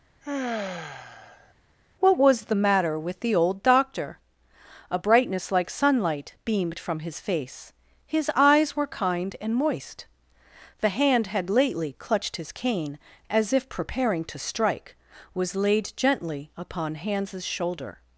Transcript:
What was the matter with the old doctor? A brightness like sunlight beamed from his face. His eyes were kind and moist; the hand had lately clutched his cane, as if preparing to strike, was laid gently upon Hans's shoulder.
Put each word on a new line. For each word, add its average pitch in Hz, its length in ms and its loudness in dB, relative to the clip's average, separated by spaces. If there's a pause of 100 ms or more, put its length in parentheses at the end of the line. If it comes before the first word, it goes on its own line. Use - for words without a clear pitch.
(2000)
What 381 160 6
was 269 260 6
the - 120 -2
matter 196 480 2
with 170 200 -6
the 233 140 0
old 185 280 2
doctor? 254 560 2 (720)
A 180 80 -2
brightness 202 560 2
like 180 180 2
sunlight 202 640 0 (100)
beamed 185 360 0
from 160 200 -4
his 160 200 -8
face. - 520 -4 (320)
His - 300 -2
eyes 294 420 4
were - 120 -2
kind 185 520 -2
and 220 140 -2
moist; 254 520 -2 (760)
the 214 100 2
hand 233 380 2
had 180 220 -2
lately 196 500 0
clutched - 360 -2
his - 160 -10
cane, 160 460 -4 (320)
as 220 240 0
if 262 160 0
preparing 196 540 -2
to - 160 -12
strike, - 560 -4 (400)
was 180 180 -2
laid 208 420 0
gently 165 640 -2
upon 160 380 -4
Hans's 196 480 -6
shoulder. 160 560 -6 (180)